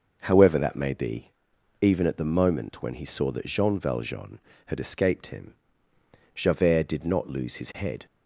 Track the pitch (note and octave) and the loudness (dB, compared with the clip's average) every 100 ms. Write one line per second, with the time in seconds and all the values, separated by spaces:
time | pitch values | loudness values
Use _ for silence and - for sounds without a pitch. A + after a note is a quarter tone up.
0 | _ _ - F#2+ F#2+ D#2 C#2+ - C#2 C2 | _ _ 4 8 8 6 -2 -2 -6 -4
1 | A#1+ A1+ - _ _ _ _ _ G2+ F2 | -6 -6 -12 _ _ _ _ _ 2 4
2 | E2+ - D#2 E2+ F#2 D2+ G#1 - A#1+ B1 | 0 0 0 4 2 2 -6 -8 -10 -8
3 | D2 - C2+ A#1+ - - G#2 G2+ C#2+ A#1+ | -8 -2 -2 -4 -6 0 0 0 -2 -4
4 | A1+ G#1 G1+ - _ _ - - - - | -6 -10 -12 -18 _ _ -10 -6 -6 0
5 | F#2+ - - G1+ - _ _ _ _ _ | 0 0 -8 -14 -16 _ _ _ _ _
6 | _ _ _ - F#2 D#2+ F2 E2 D#2 D2+ | _ _ _ -2 0 2 4 2 0 -4
7 | D#2+ F#2 - C#2 B1 - - - G2 A1+ | -2 -4 -4 -8 -6 -8 -10 -8 -8 -8
8 | - _ | -16 _